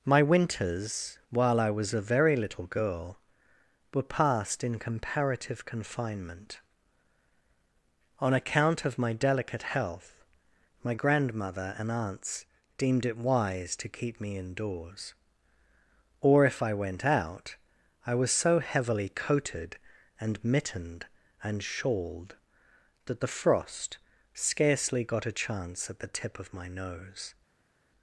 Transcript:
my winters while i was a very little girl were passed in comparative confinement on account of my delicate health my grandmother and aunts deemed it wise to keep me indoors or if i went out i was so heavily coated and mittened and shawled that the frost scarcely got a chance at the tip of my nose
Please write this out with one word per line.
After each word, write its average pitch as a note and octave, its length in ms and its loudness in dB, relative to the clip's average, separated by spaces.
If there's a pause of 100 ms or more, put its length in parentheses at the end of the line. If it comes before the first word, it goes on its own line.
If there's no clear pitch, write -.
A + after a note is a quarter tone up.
my C#3+ 180 8
winters A2 960 0 (100)
while A#2+ 300 4
i A2 100 4
was G#2 240 -2
a A2+ 80 0
very C3 340 4
little G#2 300 -4
girl F2+ 540 -4 (760)
were C#3 80 0
passed B2+ 640 0
in A#2+ 160 -2
comparative B2 840 -4
confinement G#2 960 -8 (1600)
on C3 160 4
account D3+ 500 2
of C3+ 140 -2
my A#2+ 160 0
delicate C3 480 0
health F#2 640 -6 (580)
my A#2+ 140 -2
grandmother G#2+ 840 0
and A2 120 -2
aunts A2 540 -4 (320)
deemed B2+ 300 2
it A2+ 100 -2
wise G#2+ 600 0
to - 120 -10
keep A#2 320 -8
me G#2 160 -4
indoors F#2 760 -8 (1040)
or C#3+ 240 8
if - 160 2
i A2 140 0
went F#2+ 280 -4
out G2+ 520 0 (500)
i B2 80 -2
was B2 180 2
so E3+ 280 4
heavily A2+ 500 0
coated - 680 -2 (440)
and A2 220 -2
mittened F2+ 640 -2 (340)
and G#2 220 -4
shawled F2 720 -4 (680)
that B2 160 -6
the B2+ 80 0
frost - 720 2 (340)
scarcely C3+ 720 2
got A2 200 -2
a A2+ 80 -2
chance F#2 560 -4
at G2 120 -12
the - 80 -8
tip - 320 -8
of F#2+ 120 -12
my F2+ 140 -10
nose F#2 680 -10 (640)